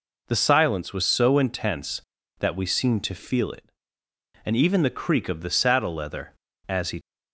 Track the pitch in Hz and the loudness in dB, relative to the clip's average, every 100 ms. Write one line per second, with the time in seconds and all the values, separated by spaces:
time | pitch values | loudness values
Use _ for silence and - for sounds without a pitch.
0 | _ _ _ 113 - 147 156 98 87 98 | _ _ _ -2 4 4 4 2 -2 -4
1 | - - 123 143 127 - 107 78 71 - | -2 2 4 4 2 0 -4 -4 -6 -12
2 | _ _ _ _ 92 85 92 - 127 110 | _ _ _ _ -2 -2 -2 0 0 0
3 | - 92 - 123 98 - _ _ _ _ | -2 -8 -2 -2 -2 -6 _ _ _ _
4 | _ _ _ _ - 113 165 190 139 - | _ _ _ _ -2 2 4 4 2 0
5 | - 143 - 82 87 - 127 127 104 80 | -2 0 0 -6 -4 -2 0 0 -2 -6
6 | 76 73 69 _ _ _ - 92 87 85 | -6 -8 -12 _ _ _ -4 -4 -4 -8
7 | _ _ _ | _ _ _